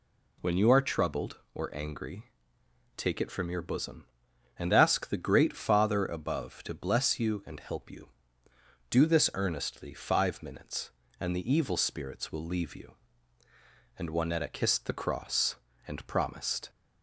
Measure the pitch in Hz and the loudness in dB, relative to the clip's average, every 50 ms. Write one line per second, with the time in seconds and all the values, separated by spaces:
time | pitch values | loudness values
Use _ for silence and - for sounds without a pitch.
0 | _ _ _ _ _ _ _ _ - 90 87 92 101 113 127 135 135 - - - | _ _ _ _ _ _ _ _ -2 0 2 4 6 6 6 6 4 2 0 2
1 | 92 82 69 69 82 - - - _ _ _ 82 80 - - 73 76 78 76 - | 0 2 0 -2 -4 -4 -8 -14 _ _ _ -6 -6 -6 -4 -6 -6 -6 -6 -6
2 | - 69 87 110 - _ _ _ _ _ _ _ _ _ _ _ _ _ _ - | -8 -8 -8 -10 -14 _ _ _ _ _ _ _ _ _ _ _ _ _ _ -4
3 | - 92 82 - - - - - 90 85 87 90 82 - 85 76 - - - - | -2 -2 -2 -2 -4 -4 -2 -4 -4 -2 -2 -4 -2 -4 -4 -4 -4 -8 -10 -14
4 | - _ _ _ _ _ _ _ _ _ _ - 87 90 101 117 151 170 - - | -18 _ _ _ _ _ _ _ _ _ _ -4 0 4 6 6 6 6 4 -2
5 | - - 107 90 - 95 95 117 151 156 - - - - 107 104 107 104 107 104 | 0 -4 -4 -2 2 4 6 6 6 4 0 -4 0 2 4 4 4 2 2 0
6 | 98 - 85 82 78 80 78 67 64 65 - - - - 82 - - 90 107 120 | 0 -2 -4 -6 -4 -4 -4 -4 -6 -8 -14 -12 -10 -10 -8 -6 0 0 2 2
7 | 127 - - - 117 110 107 98 - - 78 - - - - - - - 92 92 | 2 0 0 0 0 0 0 -2 -6 -10 -12 -12 -6 -6 -6 -6 -6 -12 -16 -16
8 | 98 - _ _ _ _ _ _ _ _ _ _ _ - _ _ _ _ - 123 | -16 -18 _ _ _ _ _ _ _ _ _ _ _ -20 _ _ _ _ 4 6
9 | 151 160 165 151 - - - - 98 92 80 73 - - - - - 71 71 - | 6 8 6 4 4 2 0 0 -2 0 -2 -2 -6 -6 -8 -10 -12 -12 -12 -12
10 | - - 92 92 98 95 92 - 80 73 67 - - _ - - - - _ _ | -2 2 2 4 4 2 0 -4 -10 -10 -10 -12 -14 _ -8 -8 -8 -10 _ _
11 | _ _ _ _ 85 90 90 90 - - 135 165 143 - 90 82 - - - - | _ _ _ _ -2 -2 0 -2 0 2 2 2 2 0 0 0 0 -2 -2 -6
12 | 69 67 65 - - - - 78 80 85 90 90 85 - - - - - - _ | -6 -6 -8 -10 -10 -6 -4 -4 -4 -2 0 -2 -2 -2 -4 -14 -14 -16 -18 _
13 | _ _ _ _ _ _ _ _ _ _ _ - _ - _ _ _ _ _ - | _ _ _ _ _ _ _ _ _ _ _ -20 _ -20 _ _ _ _ _ -6
14 | 90 80 80 85 80 82 85 82 78 - - - 117 - - - _ - - - | -6 0 0 0 2 2 0 0 -2 -4 -2 -2 0 0 0 0 _ -4 -6 -2
15 | - - 69 62 - - - - - - - _ _ _ _ _ _ - 76 - | -2 -2 -2 -2 -4 -4 -2 0 0 -2 -4 _ _ _ _ _ _ -8 -8 -8
16 | - - - 98 76 67 - - - - - - - - _ _ _ _ _ _ | -8 -2 0 0 0 0 -4 -8 -6 -6 -6 -6 -8 -14 _ _ _ _ _ _